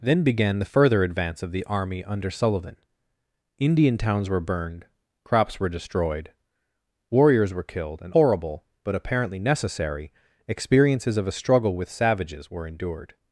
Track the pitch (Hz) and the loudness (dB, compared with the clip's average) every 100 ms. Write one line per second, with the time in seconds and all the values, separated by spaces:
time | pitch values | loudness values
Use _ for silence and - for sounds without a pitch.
0 | 113 170 147 113 104 98 95 139 139 107 | 2 2 2 2 0 0 0 4 4 4
1 | 92 87 85 80 90 92 - 101 95 92 | 2 0 -4 -6 -6 -6 -4 -4 -4 -8
2 | 95 104 95 - 117 98 107 117 _ _ | -6 -6 -6 -2 0 0 -6 -16 _ _
3 | _ _ _ _ _ _ 143 165 147 113 | _ _ _ _ _ _ 2 4 4 4
4 | 107 104 98 95 85 90 82 85 - _ | 0 0 0 -2 -2 -4 -6 -10 -18 _
5 | _ _ _ 117 107 - 92 85 - 92 | _ _ _ 2 2 -2 -4 -4 -4 -2
6 | 82 78 78 _ _ _ _ _ _ _ | -2 -4 -10 _ _ _ _ _ _ _
7 | _ 120 147 123 101 90 - 92 78 82 | _ 4 6 6 2 -2 -8 -8 -8 -10
8 | 87 165 143 95 80 76 _ _ - 95 | 0 4 4 2 -2 -10 _ _ -4 -4
9 | - 127 117 95 110 151 - - 78 73 | -2 -4 -4 -4 -2 -2 -2 -4 -6 -6
10 | 78 _ _ _ - 113 - 131 143 135 | -10 _ _ _ -10 -10 2 4 4 2
11 | - 107 95 - - 127 110 90 92 - | -2 -2 -2 -6 2 2 2 -2 -8 -2
12 | 117 101 82 76 - 85 80 80 90 80 | 0 0 -4 -10 -12 -10 -10 -8 -8 -8
13 | - _ _ | -14 _ _